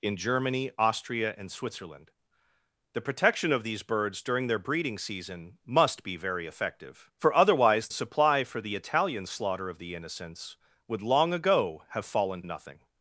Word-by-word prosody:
In 100 -1 -2
Germany, 130 +5 -1
Austria, 110 0 +1
and 95 -3 -13
Switzerland, - - -10 0.8
the - - -4
protection - - +2
of 120 - +2
these 110 -2 -5
birds 105 -3 -2
during 125 0 -1
their 115 -2 +1
breeding 135 - -2
season 90 -4 -9
must - - +3
be 90 -2 -7
very 90 0 -4
effective, 80 - -8
for - - +5
otherwise 110 0 +6
supply 150 -2 +3
for 120 -2 -7
the 105 -1 -5
Italian 95 -1 -1
slaughter 95 0 -4
of 90 -2 -10
the 85 +1 -10
Innocents 85 0 -11 0.3
would - - -5
long 145 +9 +4
ago 175 - +2
have - - -5
fallen 95 -3 -2
nothing. 85 -1 -12
105 Hz, 155 wpm, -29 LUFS, 90-125 Hz, 0.8 s, otherwise